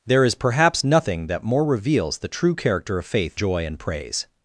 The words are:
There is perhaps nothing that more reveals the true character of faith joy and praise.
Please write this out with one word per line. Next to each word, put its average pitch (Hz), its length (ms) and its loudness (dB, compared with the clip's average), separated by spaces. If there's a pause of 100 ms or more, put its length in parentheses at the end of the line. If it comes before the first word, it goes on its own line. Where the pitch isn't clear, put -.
There 131 200 4
is 117 100 2
perhaps 151 480 2
nothing 107 440 2
that 87 160 -4
more 127 200 0
reveals 117 540 0
the - 100 -8
true 170 280 0
character 95 420 -2
of 85 80 -4
faith 85 320 -2
joy 92 300 0
and 78 140 -6
praise. 76 480 -6 (180)